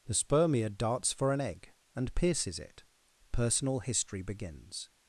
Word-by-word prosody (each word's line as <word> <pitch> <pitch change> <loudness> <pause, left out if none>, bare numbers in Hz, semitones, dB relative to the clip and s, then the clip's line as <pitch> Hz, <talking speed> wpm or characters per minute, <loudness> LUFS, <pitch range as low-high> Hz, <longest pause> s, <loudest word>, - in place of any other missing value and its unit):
The 110 - -5
spermia 125 - +3
darts 120 +4 +1
for 135 0 +1
an 140 0 0
egg, 135 - -8 0.2
and 125 0 -4
pierces 170 - +1
it; - - -17 0.5
personal 125 +3 +2
history 100 -5 -1
begins. 90 - -10
120 Hz, 140 wpm, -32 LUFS, 100-135 Hz, 0.5 s, spermia